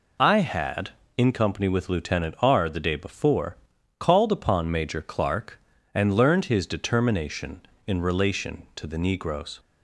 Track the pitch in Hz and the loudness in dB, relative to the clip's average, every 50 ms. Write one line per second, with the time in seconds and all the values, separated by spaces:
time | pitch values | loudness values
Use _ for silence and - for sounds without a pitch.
0 | _ _ _ - 127 160 202 220 175 - - 87 73 67 - - 98 - - _ | _ _ _ 2 2 4 4 4 2 0 -2 -4 -4 -4 -4 -6 -8 -8 -12 _
1 | _ _ _ - 123 127 123 - 113 101 92 - 101 95 92 92 - - 92 85 | _ _ _ 2 2 2 4 4 0 0 2 0 0 2 2 0 0 0 -2 -2
2 | - - 95 87 82 80 78 - - 127 139 104 85 80 76 82 78 85 76 73 | 0 0 0 0 0 -2 -2 2 4 4 4 4 2 0 -2 -2 -2 -2 -2 -2
3 | - - - - - 147 135 87 76 85 - - _ _ _ _ _ _ _ _ | -6 -14 -8 0 0 2 2 2 -2 -4 -8 -14 _ _ _ _ _ _ _ _
4 | - - 175 196 226 220 202 - - - 101 87 82 82 82 82 80 78 - 80 | 2 4 4 4 4 2 -2 -2 0 0 0 0 0 0 -2 -2 -2 -4 -6 -8
5 | - - - - 80 71 76 107 - - - _ _ _ _ _ _ _ _ 101 | -10 -8 -4 -2 -2 0 -2 -4 -6 -10 -20 _ _ _ _ _ _ _ _ 0
6 | 101 104 95 104 123 143 170 190 185 - 123 98 87 - - 80 - - 120 117 | 0 2 4 4 4 4 2 0 0 0 0 -2 0 -2 -8 -8 -4 -2 0 2
7 | 123 123 110 87 76 73 - - - - - - - _ _ _ _ - 98 87 | 2 2 0 0 -4 -6 -8 -10 -10 -12 -12 -16 -18 _ _ _ _ -4 -2 -2
8 | 85 90 90 92 98 101 101 - - - - 82 - _ _ - - 76 80 80 | 0 0 0 2 0 0 0 -4 -8 -8 -10 -12 -18 _ _ -14 -10 -8 -4 -2
9 | 85 92 95 90 - 82 76 73 71 - - - _ _ _ _ | 0 0 -2 -2 -4 -6 -6 -6 -8 -12 -16 -18 _ _ _ _